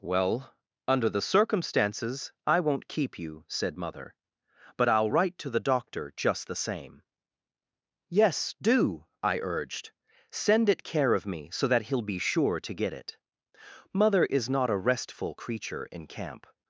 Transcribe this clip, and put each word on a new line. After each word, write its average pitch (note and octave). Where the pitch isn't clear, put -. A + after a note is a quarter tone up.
"Well, F#2+
under B2+
the G2+
circumstances C3+
I D#3+
won't D3+
keep -
you," D#2
said F2
mother, D#2
"but A#2+
I'll A2
write F3
to C3+
the A2+
doctor G#2
just -
the F2+
same." C#2+
"Yes, F3+
do," C#3
I F#2
urged, E2
"send A3
it F#3+
care C3+
of G2
me E2
so -
that A#2+
he'll B2
be G2
sure G#2+
to -
get F#2+
it." -
Mother G3
is A#2+
not C3
a G#2
restful F#2+
creature D#2+
in D#2+
camp. D2